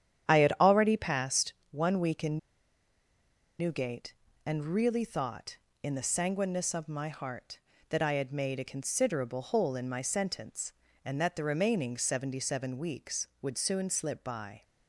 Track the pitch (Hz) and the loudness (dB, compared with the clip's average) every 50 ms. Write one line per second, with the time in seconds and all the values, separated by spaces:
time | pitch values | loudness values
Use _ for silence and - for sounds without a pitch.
0 | _ _ _ _ _ - 160 151 147 147 - - 170 190 202 208 214 214 220 220 | _ _ _ _ _ 6 8 8 8 6 6 8 8 8 8 8 6 4 2 2
1 | - - 151 131 127 135 - - - - - _ _ _ - 139 160 180 196 185 | 0 -2 -2 -2 -2 0 0 -2 -2 -2 -8 _ _ _ -4 0 0 2 2 2
2 | 170 165 156 - - 151 151 156 _ _ _ _ _ _ _ _ _ _ _ _ | 2 0 0 -2 -2 -2 -2 -4 _ _ _ _ _ _ _ _ _ _ _ _
3 | _ _ _ _ _ _ _ _ _ _ _ - 170 175 143 - 127 123 120 - | _ _ _ _ _ _ _ _ _ _ _ -4 -4 -2 0 -2 -2 -2 -4 -8
4 | - - - _ _ _ _ _ _ 151 156 156 147 156 175 214 233 240 220 233 | -12 -18 -20 _ _ _ _ _ _ -4 -2 -2 -2 -2 0 2 2 2 2 0
5 | 226 - - 160 135 123 110 - - - - _ _ _ _ _ - 147 139 135 | -4 -2 -2 -2 -2 -2 -4 -10 -14 -16 -18 _ _ _ _ _ -4 -4 -2 -2
6 | - - - - 175 185 196 190 196 185 180 180 180 - - 170 151 - 151 147 | -2 -2 0 0 0 0 0 0 -2 0 0 -2 -2 -2 -4 -4 -6 -6 -6 -6
7 | 147 156 147 - 143 131 123 110 _ _ - - _ _ _ _ _ _ - 156 | -6 -6 -6 -6 -8 -8 -8 -8 _ _ -20 -20 _ _ _ _ _ _ 0 2
8 | 160 147 147 143 139 127 143 143 139 135 135 127 131 - - 139 - - - - | 2 2 2 2 0 0 -2 -2 -2 -2 -2 -4 -6 -6 -6 -6 -4 -4 2 2
9 | 262 247 170 139 127 117 127 127 131 - - 226 190 143 127 127 123 127 127 127 | 2 2 2 -2 -2 -2 -4 -6 -4 0 2 2 2 2 0 -2 -4 -4 -4 -4
10 | 131 - - 202 196 185 - - 110 110 _ - - - _ _ _ _ _ _ | -4 -2 0 0 0 0 -4 -6 -8 -12 _ -10 -10 -10 _ _ _ _ _ _
11 | _ 127 135 139 165 180 - - 151 151 147 156 196 226 240 185 135 120 120 120 | _ -4 -2 0 0 0 0 -2 -2 0 2 2 2 2 2 0 0 -2 -4 -2
12 | - - 139 127 127 135 131 135 - - 143 131 127 131 127 123 160 175 135 - | -2 0 0 0 -2 -2 -4 -4 -2 -2 -2 -2 -2 -4 -4 -4 -4 -6 -6 -6
13 | _ - - - - - _ _ - 139 - - - - 190 190 190 185 - - | _ -8 -6 -6 -6 -8 _ _ -6 -6 -4 -2 -2 -2 0 0 -2 -2 -2 -2
14 | - 151 127 - _ 127 120 110 107 101 107 110 _ _ _ _ _ | -2 -4 -6 -6 _ -8 -8 -8 -8 -12 -14 -16 _ _ _ _ _